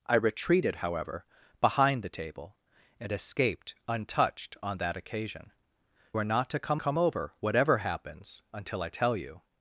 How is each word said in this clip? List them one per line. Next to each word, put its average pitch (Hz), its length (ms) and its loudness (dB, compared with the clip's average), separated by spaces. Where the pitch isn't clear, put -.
I 120 80 4
retreated, 113 600 2
however, 87 480 -4
behind 135 440 4
the 92 60 -8
table, 80 460 -10
and 107 120 -6
escaped - 640 -2
untouched - 760 -2
on 101 160 -4
that 87 200 -2
occasion. 101 540 -8
Are 107 80 0
not 113 260 0
to 147 80 -2
come 151 220 -2
come 147 240 0
over, 147 420 0
whatever 117 380 4
happens, 82 640 -6
until 101 280 -4
I 85 80 -2
tell 120 280 2
you. 76 240 -8